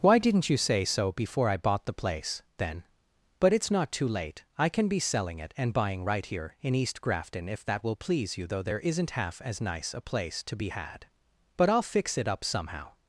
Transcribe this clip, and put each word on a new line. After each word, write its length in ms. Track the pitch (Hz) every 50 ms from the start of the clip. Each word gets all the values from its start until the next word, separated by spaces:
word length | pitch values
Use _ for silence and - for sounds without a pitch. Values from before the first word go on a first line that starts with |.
"Why 160 | - 190 220
didn't 320 | 240 214 233 208 190 - -
you 80 | 151
say 260 | 123 - - 120 98 95
so 280 | - - - 101 95
before 360 | 92 - 113 - - 139 123
I 100 | 107 98
bought 280 | 90 - 107 101 101 _
the 160 | - 104 -
place, 400 | - 95 82 78 - - - - _ _ _
then? 280 | - 95 80 80 87 - _ _ _ _ _ _ _ _ _ _ _
But 140 | - 185 208
it's 160 | 220 - -
not 220 | 208 190 160 -
too 160 | - - 143
late. 360 | 120 110 95 82 78 - - - _ _
I 100 | - 151
can 200 | 170 - 226 214
be 100 | 196 202
selling 400 | 185 - - - 113 95 87 82
it 160 | 80 78 78 -
and 160 | - 131 120 107
buying 320 | 127 107 101 95 92 90
right 220 | 98 104 104 -
here 300 | - 107 87 80 80 - _
in 140 | - 135 127
East 260 | 131 127 - - -
Grafton 480 | - 123 101 85 - - - 92 85 90
if 160 | 107 - -
that 180 | - 101 104 -
will 120 | 113 110
please 420 | _ - - 180 151 107 92 -
you 80 | - 90
though 160 | 85 104 95
there 180 | 92 - 107 107
isn't 320 | - 170 160 175 175 156
half 300 | - 131 101 87 - -
as 180 | - 131 101 -
nice 360 | 117 98 85 82 - - -
a 60 | 123
place 420 | - - - 113 90 80 - - -
to 120 | - 123
be 140 | 104 107
had. 400 | 92 - 101 80 - - - - _ _ _ _ _ _ _ _ _ _
But 140 | - 175 185
I'll 140 | 220 240 226
fix 340 | - - 208 - - -
it 100 | 143 113
up 160 | 107 98 - -
somehow!" 480 | - - 98 82 - - 73 73 - - _ _